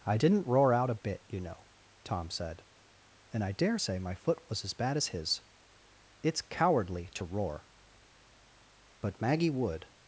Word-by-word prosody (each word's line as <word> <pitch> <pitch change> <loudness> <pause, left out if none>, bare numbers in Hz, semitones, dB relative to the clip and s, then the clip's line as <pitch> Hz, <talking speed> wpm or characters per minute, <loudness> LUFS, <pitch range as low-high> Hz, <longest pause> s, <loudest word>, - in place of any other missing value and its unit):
"I 105 +2 +3
didn't 180 - +5
roar 130 +1 +7
out 125 +1 +4
a - - 0
bit, 105 -3 -6
you 95 - -6
know," 85 -2 -11 0.4
Tom 85 -1 -4
said, 80 -1 -6 0.7
"and 110 - -1
I 95 - -1
dare 195 - +2
say 95 - 0
my 90 -1 -5
foot 165 - -1
was 110 -3 -2
as 95 -1 -4
bad 130 +7 0
as 150 - +4
his. 85 -3 0 0.8
It's - - +1
cowardly 90 -1 +2
to 100 - -5
roar." 95 -4 -5 1.3
But - - -5
Maggie 160 +4 +3
would 120 - -2
105 Hz, 165 wpm, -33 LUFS, 90-130 Hz, 1.3 s, roar